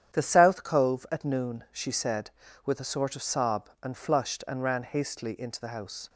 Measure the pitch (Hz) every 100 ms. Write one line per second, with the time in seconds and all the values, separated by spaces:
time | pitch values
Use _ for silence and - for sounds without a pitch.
0 | _ - - 180 175 185 - 156 131 131
1 | - - 147 131 123 117 - - - -
2 | 127 107 107 _ - - - 135 131 143
3 | 135 135 - 143 120 104 - _ 127 127
4 | - 147 113 - - 131 131 127 123 147
5 | 143 - 117 107 120 - 113 117 101 -
6 | -